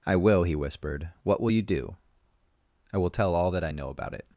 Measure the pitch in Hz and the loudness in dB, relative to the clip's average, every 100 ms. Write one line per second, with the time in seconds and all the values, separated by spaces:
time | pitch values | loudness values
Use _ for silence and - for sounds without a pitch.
0 | - 92 101 98 87 73 71 - 73 73 | 2 4 6 4 4 0 -4 -6 -8 -8
1 | 80 - 95 101 117 113 101 80 62 - | -10 -6 0 2 2 0 0 -2 -4 -14
2 | _ _ _ _ _ _ _ _ _ 98 | _ _ _ _ _ _ _ _ _ -2
3 | 87 - 98 85 90 90 80 76 67 67 | -2 0 0 2 2 0 -4 -6 -8 -8
4 | - - - | -10 -12 -16